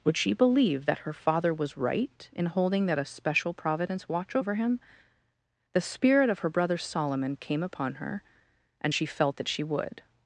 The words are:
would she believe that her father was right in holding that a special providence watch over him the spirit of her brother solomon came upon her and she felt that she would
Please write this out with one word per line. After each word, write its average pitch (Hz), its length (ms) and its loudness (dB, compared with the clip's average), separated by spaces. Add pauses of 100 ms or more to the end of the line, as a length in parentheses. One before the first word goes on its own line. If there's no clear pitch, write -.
would 165 140 2
she 196 160 0
believe 233 520 2
that 147 140 0
her 156 140 -6
father 165 400 0
was 151 240 -4
right 135 560 -2
in 175 140 -2
holding 190 400 2
that 156 120 2
a 139 60 -2
special - 480 -2
providence 175 560 -2
watch 170 260 -4
over 208 200 0
him 240 240 0 (960)
the 180 80 4
spirit 262 480 4
of 202 100 0
her 170 100 0
brother 175 280 2
solomon 139 580 -2
came 151 280 -4
upon 135 320 -4
her 139 280 -6 (580)
and 147 140 0
she 156 140 -2
felt 139 300 -2
that - 120 -6
she - 140 -6
would - 400 -6 (240)